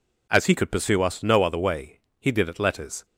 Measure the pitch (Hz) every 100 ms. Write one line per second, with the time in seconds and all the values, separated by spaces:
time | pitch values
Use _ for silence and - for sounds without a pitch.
0 | _ _ _ 101 - 180 - 95 - 98
1 | 92 - 104 110 87 82 95 80 65 _
2 | _ _ 143 117 85 82 101 - 73 -
3 | _